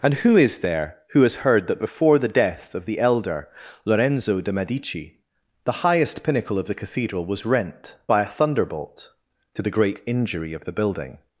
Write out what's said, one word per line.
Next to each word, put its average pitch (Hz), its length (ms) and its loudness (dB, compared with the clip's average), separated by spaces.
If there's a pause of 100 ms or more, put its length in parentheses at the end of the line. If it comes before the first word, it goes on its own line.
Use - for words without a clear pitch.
And 143 120 4
who 233 200 4
is 147 240 6
there 80 380 -4 (140)
who 147 100 6
has 120 140 6
heard 110 320 2
that 92 120 -2
before 151 380 2
the 127 100 0
death 98 460 -2
of 90 120 -8
the 107 140 -4
elder 104 500 0 (360)
Lorenzo 110 560 2
de' 95 100 -4
Medici, 98 680 -6 (460)
the - 180 -2
highest 175 400 2
pinnacle 117 340 -2
of 90 100 -4
the 101 80 -4
cathedral 101 500 -6
was 98 200 -4
rent 113 520 -4 (100)
by 104 140 4
a 104 40 0
thunderbolt, 101 840 -4 (420)
to - 80 -6
the 101 80 -2
great 101 360 0
injury 104 480 -4
of 78 120 -12
the 90 60 -8
building? 85 480 -4 (220)